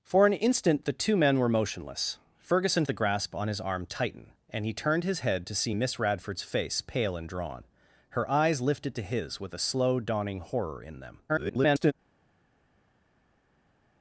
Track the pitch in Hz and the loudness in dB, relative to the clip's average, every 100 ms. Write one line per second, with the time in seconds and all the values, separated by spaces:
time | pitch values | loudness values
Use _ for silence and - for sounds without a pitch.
0 | _ 185 202 202 226 254 175 147 - 135 | _ 6 6 6 2 4 2 2 0 -2
1 | - 208 143 135 120 113 104 - 73 67 | 0 4 4 4 4 4 0 -4 -10 -6
2 | - - _ _ - 180 180 175 147 107 | -6 -8 _ _ 0 2 2 2 0 0
3 | 104 101 - 82 104 101 95 92 87 - | 0 0 -2 -4 -2 -2 -2 -4 -4 -2
4 | 123 - 107 _ _ 113 107 110 151 160 | -4 -4 -20 _ _ -6 -4 -2 0 0
5 | 175 180 127 92 87 101 - 104 127 - | 0 -2 0 -2 -2 -4 -2 -2 -2 0
6 | 110 101 - 98 - 117 82 - - 131 | 0 0 -4 -8 -4 -4 -2 -6 -4 -2
7 | 107 87 85 92 82 62 - _ _ _ | -2 -2 -6 -6 -6 -8 -16 _ _ _
8 | _ 123 - 143 160 143 127 143 143 117 | _ -6 0 2 2 2 0 -2 -4 -6
9 | 92 117 73 - 95 87 - 131 127 127 | -2 -4 -4 -8 -10 -6 -4 0 2 2
10 | 110 107 101 95 85 127 87 65 65 69 | 0 -2 -2 -6 -4 -4 -4 -6 -12 -14
11 | 64 - _ 156 - - 147 143 156 - | -16 -18 _ -2 0 2 2 4 2 0
12 | _ _ _ _ _ _ _ _ _ _ | _ _ _ _ _ _ _ _ _ _
13 | _ _ _ _ _ _ _ _ _ _ | _ _ _ _ _ _ _ _ _ _